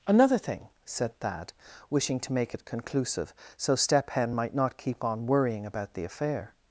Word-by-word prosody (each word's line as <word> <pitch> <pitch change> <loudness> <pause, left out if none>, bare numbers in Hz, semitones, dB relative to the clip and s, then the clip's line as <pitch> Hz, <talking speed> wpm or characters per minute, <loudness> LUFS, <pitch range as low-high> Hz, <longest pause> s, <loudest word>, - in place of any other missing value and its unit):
"Another 255 +6 +8
thing," - - -7 0.2
said - - -3
Thad, - - -5 0.4
wishing 135 -2 +2
to 130 - -4
make 120 -2 0
it - - -9
conclusive, 125 +2 -2 0.2
so 135 - +2
Step 140 +2 +4
Hen 120 -2 0
might 115 +2 -2
not 130 -3 +1
keep 125 -2 -5
on 115 0 -2
worrying 125 -6 +3
about 105 -1 -7
the 90 - -5
affair. 150 - -4
125 Hz, 180 wpm, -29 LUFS, 115-140 Hz, 0.4 s, Another